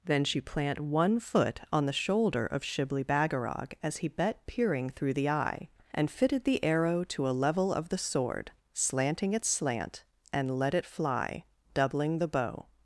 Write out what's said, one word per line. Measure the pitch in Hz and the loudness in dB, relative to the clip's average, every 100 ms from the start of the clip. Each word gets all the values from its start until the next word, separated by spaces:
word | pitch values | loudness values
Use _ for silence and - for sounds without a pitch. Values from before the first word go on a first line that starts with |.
Then | - 143 | 2 0
she | 143 143 | 2 -2
plant | - - 143 - | -4 -4 -2 -4
one | 147 151 175 233 | 0 2 4 2
foot | - 202 113 - - | 2 2 2 -2 -2
on | 156 | 0
the | 139 | 0
shoulder | 139 - 220 220 127 | -2 0 2 2 0
of | 113 139 | -2 -2
Shibli | - - 135 139 | -4 -4 -2 -2
Bagarag | 131 143 156 139 113 - 131 - | 0 2 2 0 -2 -6 -10 -6
as | 156 - | -6 -4
he | 160 | -6
bet | - 185 - - | -2 -2 -2 -8
peering | - 233 139 127 | -2 0 0 -2
through | - 139 | -2 -2
the | 139 143 | 0 0
eye, | 151 - - - - - | 2 0 -4 -12 -20 -8
and | - 151 | -2 -2
fitted | - 262 269 | 2 2 2
the | 277 262 | 0 0
arrow | 156 160 165 175 | 2 2 2 0
to | 180 - 135 | -2 -2 0
a | |
level | 127 139 175 190 | 2 2 2 0
of | - 165 | 0 -2
the | 185 | -4
Sword, | - 147 123 50 - - _ | 0 0 0 -4 -8 -16 _
slanting | - - 131 135 160 196 | -2 0 2 0 0 0
its | 220 - | 0 0
slant, | - 143 117 - - _ _ - | 0 0 -2 -4 -8 _ _ -4
and | - 131 131 | -2 0 0
let | 135 | 2
it | 180 | 2
fly, | - - 151 120 - - - _ _ | -2 -4 0 0 -2 -6 -14 _ _
doubling | - 135 143 147 165 | 0 2 2 0 0
the | 170 | 0
bow. | 139 117 - - _ | 0 -2 -6 -14 _